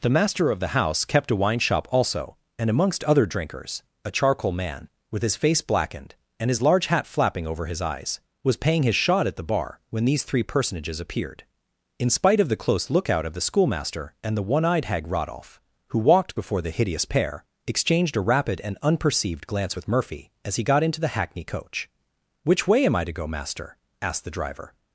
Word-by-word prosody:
The 120 - +2
master 185 +3 +3
of 95 - -1
the 90 -4 -3
house 80 +2 +2
kept 145 - +2
a 115 - +3
wine 105 +4 +1
shop - - +2
also, 125 -3 +1 0.2
and 115 -1 0
amongst 180 - +2
other 150 -6 +5
drinkers, 85 - -6 0.2
a - - -6
charcoal 135 -8 +2
man, 90 -7 -6 0.2
with 105 - -5
his 110 -5 +2
face 155 +1 +3
blackened - - -3 0.2
and 120 +3 0
his 125 -1 0
large 170 +5 +5
hat 170 -2 +2
flapping 85 -3 -1
over 80 +1 -5
his 85 -1 -5
eyes, - - -4 0.2
was 130 -4 +3
paying 155 +1 +2
his 115 -4 +3
"shot" - - +4
at - - -2
the - - -10
bar - - -3
when 115 +1 -2
these 135 +1 +3
three 120 -5 -1
personages 85 - -2
appeared. 85 - -7 0.6
In 125 0 +1
spite 195 - +5
of 200 - +4
the 110 - +2
close - - -1
lookout 80 0 +1
of 80 - -7
the 90 - -7
Schoolmaster 115 - 0
and 110 -1 -2
the 105 - -1
one 145 +11 +1
eyed 165 -4 +2
hag, 80 -1 -4
Rodolph, - - -6 0.3
who 115 - -1
walked 180 +11 +5
before 95 -5 -3
the 85 - -5
hideous 90 -5 0
pair, - - -2 0.2
exchanged 170 -3 +2
a 105 -2 -1
rapid 130 +4 +2
and 100 -1 -7
unperceived 140 - +1
glance 100 -3 -3
with - - -10
Murphy - - -2
as 100 - -2
he 115 - -2
got 140 +5 +4
into 160 0 -1
the 160 -7 -2
hackney 90 -5 -4
coach. - - -7 0.6
"Which 180 +3 +3
way 240 +7 +6
am - - +4
I 85 -2 0
to 85 - -7
go, 80 -3 -6
master?" 75 -2 -7 0.2
asked - - -3
the - - -9
driver. - - -7
115 Hz, 210 wpm, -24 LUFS, 90-150 Hz, 0.6 s, way